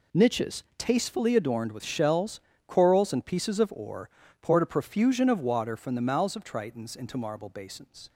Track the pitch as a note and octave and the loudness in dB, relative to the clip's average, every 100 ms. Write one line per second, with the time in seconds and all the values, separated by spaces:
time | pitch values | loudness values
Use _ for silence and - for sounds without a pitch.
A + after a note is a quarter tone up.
0 | _ D#3+ A#3+ - - - _ - - A#3+ | _ 4 4 4 -6 -6 _ -8 0 0
1 | - - A#3 A#3+ C#3+ A#2 A2+ G#2+ - - | 0 -2 2 2 2 -2 -2 -8 -8 0
2 | D3+ E3 G#3 - _ _ _ - F3+ F#3 | 2 2 -2 -10 _ _ _ 4 6 6
3 | G3+ - - F3+ - G3 G#3+ - G2+ G2 | 2 -2 -4 -4 -2 0 -2 -2 -10 -12
4 | F#2 _ - _ - E3+ E3 D3+ - G#3 | -14 _ -20 _ 2 2 4 -2 -2 0
5 | B3 B3 B3+ A3 B2 A#2+ A2 A2+ - B2 | 2 4 2 2 0 -2 -2 -8 -6 -2
6 | B2 C#3 F#3+ A3 - A#2 G#2+ A#2 A2+ - | 0 0 -2 -4 -8 -8 -8 -12 -14 -12
7 | A#2+ C3 A2+ G#2+ G#2 G#2 F#2+ - - - | -10 -8 -8 -10 -12 -14 -14 -16 -20 -20
8 | - | -20